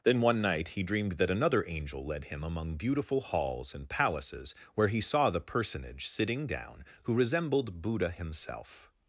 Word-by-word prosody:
Then 120 0 +6
one 120 -1 +5
night 85 -5 +1
he 100 - -4
dreamed 105 +1 0
that 85 - +2
another - - +4
angel 75 -5 -6
led 75 -1 -5
him 75 +1 -8
among 80 -1 -5
beautiful 135 - +1
halls 65 - -2
and 70 0 -12
palaces, - - 0 0.2
where 110 0 +5
he 110 +1 0
saw 95 - +5
the - - -2
personage 65 +2 -2
sitting 115 +7 0
down - - -7 0.2
who 120 - 0
resembled 125 - +2
Buddha 110 -4 0
himself. 85 -3 -7
95 Hz, 170 wpm, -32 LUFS, 75-115 Hz, 0.2 s, Then